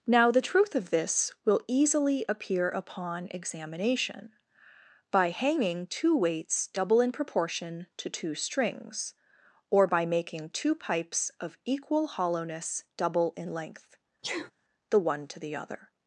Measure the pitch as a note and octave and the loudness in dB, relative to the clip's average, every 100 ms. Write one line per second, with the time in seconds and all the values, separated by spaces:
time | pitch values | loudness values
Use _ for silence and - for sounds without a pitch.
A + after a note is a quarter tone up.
0 | - A#3 A#3+ B3 B3+ F#4 G#4 C4+ F3+ E3 | 4 6 6 4 4 4 4 0 0 -2
1 | E3 - - - - G3+ - B3+ D4 D4+ | 0 -2 -2 -2 2 2 2 2 4 4
2 | C#4+ C4+ - G#3+ - F3+ F3+ F#3+ - - | 2 0 -2 -4 -2 0 0 -2 -8 -10
3 | F3 E3+ F3+ F3+ F3 D#3+ D#3 E3 G#3+ B3+ | -6 -8 -8 -8 -8 -10 -10 -2 0 0
4 | - - - _ _ _ - - _ _ | -2 -6 -16 _ _ _ -20 -20 _ _
5 | _ G3 F3 E3+ C4 D#4+ F#3+ F3 F3+ - | _ 2 2 2 0 2 0 -2 -6 0
6 | E4 D4+ E3+ D#3+ - - - - F#3 A3+ | 2 4 2 0 -4 -4 -4 -4 4 4
7 | B3 B3 C#4 F#3+ E3+ - E3+ E3+ F3+ - | 4 0 -2 0 0 -4 -8 -10 -12 -10
8 | F3+ - E3+ D3+ - - A#3 - - - | -10 -6 -6 -6 -4 -2 -2 -4 -12 -10
9 | - _ _ _ _ _ _ G3 F#3 E3+ | -10 _ _ _ _ _ _ 4 6 4
10 | E3+ E3+ E3+ D#3+ D#3+ - D4 D#4 - E3+ | 2 0 -2 -10 -8 -2 0 -2 -2 -2
11 | E3 - - _ E3+ - - C#4 - D4+ | -2 -6 -6 _ -12 -8 -4 -4 0 0
12 | D#4 - F3+ E3+ E3 D#3+ - - _ - | 0 -2 -2 -2 -4 -8 -8 -8 _ -4
13 | F3 E3+ E3+ - F3 E3 D#3 - _ _ | 0 2 0 -2 -8 -8 -10 -16 _ _
14 | _ _ - F4 - _ _ _ _ G#3+ | _ _ -8 -8 -10 _ _ _ _ 2
15 | E3 D3 C#3+ F3 D#3 D3 - - - _ | 2 -4 -8 -12 -10 -8 -10 -12 -14 _